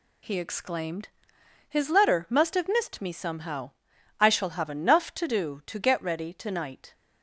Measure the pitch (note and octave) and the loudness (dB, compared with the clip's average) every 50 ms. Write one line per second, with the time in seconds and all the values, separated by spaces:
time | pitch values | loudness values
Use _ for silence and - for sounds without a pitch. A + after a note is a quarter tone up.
0 | _ _ _ _ - - G#3 F3+ E3+ - - - - - E3+ E3 D#3+ D#3+ E3 G3 | _ _ _ _ -6 -4 -4 -4 -4 -4 -8 -10 -6 -6 -4 -4 -4 -4 -6 -8
1 | - - _ _ _ _ _ _ _ _ _ _ _ _ - D4 C#4+ C#4 D#4+ G4 | -10 -12 _ _ _ _ _ _ _ _ _ _ _ _ -2 -2 0 4 4 4
2 | G#4 D#4+ F#3+ E3 E3+ _ A#3 C#4 E4 - - F#4 E4+ - G#4 A#4+ - - - - | 6 6 4 2 0 _ 2 2 2 4 0 -2 0 2 0 0 0 -2 -10 -8
3 | G3 F#3 E3 - - E3+ D#3+ D#3+ D#3+ E3+ D3+ C#3 B2+ D3 _ _ _ _ _ _ | -8 -8 -6 -6 -6 -6 -6 -6 -6 -6 -6 -6 -8 -10 _ _ _ _ _ _
4 | _ _ _ _ G#3+ A3 G#3+ - G3+ E3+ D#3 F3 D#3+ D3+ D3 D3 D#3 G#3 D4 E4+ | _ _ _ _ 4 4 4 2 -2 -4 -2 -4 -4 -4 -4 -2 6 6 6 6
5 | - - _ - E4+ C#4+ A#3+ G#3 F3 D3 C#3+ C#3+ _ - - G#3 G3 B3+ - - | 4 -2 _ -6 -4 -2 0 -2 -2 -2 -6 -10 _ -10 -8 0 2 2 2 2
6 | F#3 F3+ E3 D#3+ E3 E3 F#3 - - A3 F#3+ F3 D#3 C3+ C3+ _ - - _ _ | 0 -4 -4 -4 -6 -8 -8 -10 -8 -4 -4 -4 -4 -6 -10 _ -20 -20 _ _
7 | _ _ _ _ | _ _ _ _